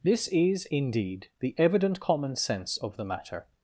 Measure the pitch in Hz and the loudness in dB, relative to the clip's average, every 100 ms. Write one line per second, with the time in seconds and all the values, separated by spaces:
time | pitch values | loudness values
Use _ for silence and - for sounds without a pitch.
0 | 170 226 - 180 180 190 - 147 135 113 | 4 2 2 2 4 2 -2 -2 0 0
1 | 95 92 - _ 127 - 165 196 196 185 | -2 -6 -12 _ -4 2 4 4 2 0
2 | - 156 139 127 - 101 92 - 110 - | 0 0 0 -4 -2 -4 -4 -6 -8 -6
3 | 98 87 - 87 - _ | -6 -6 -6 -12 -12 _